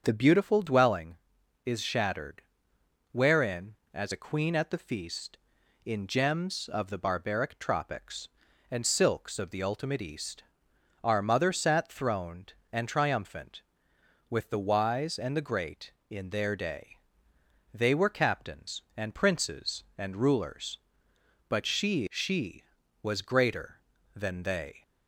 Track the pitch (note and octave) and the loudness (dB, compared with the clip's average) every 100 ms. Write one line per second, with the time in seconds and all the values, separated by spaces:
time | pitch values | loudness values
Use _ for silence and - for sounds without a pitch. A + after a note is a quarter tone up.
0 | - A2 C3+ F3 - G#3+ E3 B2+ B2+ F#2+ | 0 6 6 6 6 2 6 6 6 4
1 | E2 F2+ _ _ _ _ - A#2 - A#2+ | -6 -16 _ _ _ _ -4 -4 -2 0
2 | G2+ E2+ C#2+ - _ _ _ _ _ _ | 0 -2 -8 -14 _ _ _ _ _ _
3 | _ A#2+ C3+ D#3+ A#2 F2 G2+ A2 _ D#2 | _ 2 4 4 2 -2 -8 -18 _ -8
4 | G2+ - - D3+ D#3 E3 D#3+ F3 - A2 | -6 -6 -4 -2 0 0 -2 -6 -4 -6
5 | E2+ - - - _ _ _ _ - G#2+ | -6 -10 -12 -18 _ _ _ _ -6 -6
6 | G2 C3 C#3 D#3+ F3+ - - G#2 F#2+ F#2+ | -2 0 0 0 -4 -8 -6 -4 -4 -2
7 | G2 F2+ - G#2+ C#3 - - F2+ - - | -2 -2 -2 -2 -4 -6 -2 -2 -2 -12
8 | - - - _ _ _ _ B2 A#2+ - | -10 -14 -14 _ _ _ _ -4 -2 4
9 | F3+ F#2 - - F#2 F#2+ F#2+ G#2+ C3+ C#3 | 4 2 -6 -8 -6 -4 -4 -4 -4 -4
10 | F2 D2+ - - _ _ _ _ _ _ | -6 -8 -12 -12 _ _ _ _ _ _
11 | A2+ G#2+ G#2 A#2+ F3+ F3+ E3 D#3 - - | 2 2 4 2 2 2 2 2 0 -4
12 | C3 G2+ E2+ F2 G2+ - _ A2+ A#2 D3+ | -2 -2 -4 -12 -16 -20 _ -4 -2 0
13 | D3 B2 G2 - - - _ _ _ _ | 2 0 -2 -12 -14 -20 _ _ _ _
14 | _ _ _ A#2 - G#2+ G2 G#2 A2 B2 | _ _ _ -4 -2 -4 2 4 4 0
15 | D#3+ - B2 D3 C#3 G#2+ D#2+ - - _ | -2 -4 -2 -2 0 -2 -2 -8 -18 _
16 | _ G#2 F#2 G#2 G#2 G2 E2+ D2 - - | _ -10 -4 -2 0 0 -4 -6 -12 -20
17 | _ _ _ _ _ _ _ A2 A#2+ C#3+ | _ _ _ _ _ _ _ 0 2 4
18 | G3+ - C#3 G2 - D2 - - _ - | 2 2 2 2 -6 -14 -12 -14 _ -8
19 | G#2+ - G3 E3+ - C#2+ - - - - | -8 2 2 2 -4 -6 -8 -10 -14 -8
20 | G2 F#2+ C3+ C3 D2+ - - - _ _ | -8 2 4 4 0 -8 -12 -12 _ _
21 | _ _ _ _ _ A2 - - G3+ F3+ | _ _ _ _ _ -2 0 0 0 0
22 | G2 - - F#3+ G2 - _ _ _ _ | -2 -4 -2 -2 -2 -10 _ _ _ _
23 | A2 G#2 - B2+ B2 G#2 - - _ _ | -4 -4 0 2 2 0 -12 -18 _ _
24 | _ - G2 F2+ F2+ F2+ C#2+ - _ _ | _ -6 -6 -4 -4 -4 -6 -14 _ _